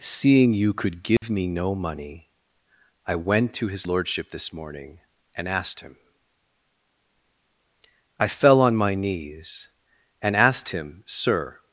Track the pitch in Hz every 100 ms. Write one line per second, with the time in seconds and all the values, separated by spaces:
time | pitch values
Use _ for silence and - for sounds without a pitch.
0 | - - 139 135 127 104 104 - 101 87
1 | - 110 - 104 90 87 92 98 85 76
2 | 73 82 _ _ _ _ _ _ _ _
3 | - 87 85 107 120 - 107 98 87 90
4 | 90 - - 71 - 82 78 73 69 85
5 | _ _ _ - 87 92 - - - 65
6 | _ _ _ _ _ _ _ _ _ _
7 | _ _ _ _ _ _ _ _ _ _
8 | _ _ 107 - 143 135 123 113 101 98
9 | 98 90 76 78 78 - - _ _ _
10 | _ _ 104 104 123 127 - 90 76 82
11 | - - - 92 67 - _